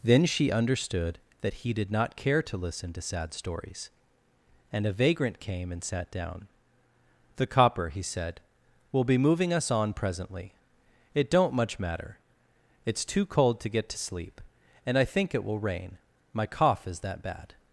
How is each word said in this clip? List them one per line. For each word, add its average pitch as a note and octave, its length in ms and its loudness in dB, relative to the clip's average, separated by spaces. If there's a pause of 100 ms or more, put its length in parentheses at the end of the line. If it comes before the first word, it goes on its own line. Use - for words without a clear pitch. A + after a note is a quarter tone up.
Then B2 220 8
she D3+ 260 2
understood A2 680 0 (220)
that G2+ 140 -2
he A#2+ 180 -4
did G#2 180 -2
not G#2+ 240 0
care C#3+ 260 0
to - 160 -8
listen F2+ 360 -6
to F2+ 80 -8
sad E2 320 -6
stories, - 580 -8 (800)
and G#2+ 140 -2
a G#2+ 60 2
vagrant B2+ 480 0
came F2+ 320 -6
and F2 120 -8
sat F2+ 260 -6
down. E2+ 380 -8 (880)
"The C3 120 0
'copper,'" A#2 420 4
he E2 120 -6
said, E2+ 400 -6 (500)
"will C3 120 2
be B2+ 160 6
moving E3 340 4
us E3+ 160 0
on G#2+ 240 2
presently. F#2 600 -6 (600)
It C#3+ 160 0
don't F3 240 4
much A#2+ 260 0
matter; - 380 -6 (680)
it's - 220 -4
too G3+ 220 0
cold B2 340 4
to A2+ 80 -6
get G#2+ 200 -2
to - 80 -8
sleep, - 440 -10 (460)
and B2+ 100 2
I C3 80 6
think G3 300 -2
it G#2+ 80 -2
will G#2 160 -4
rain. F#2 400 -4 (340)
My A2 140 -2
cough - 400 2
is F2+ 140 -10
that F#2+ 220 -8
bad." - 340 -12 (180)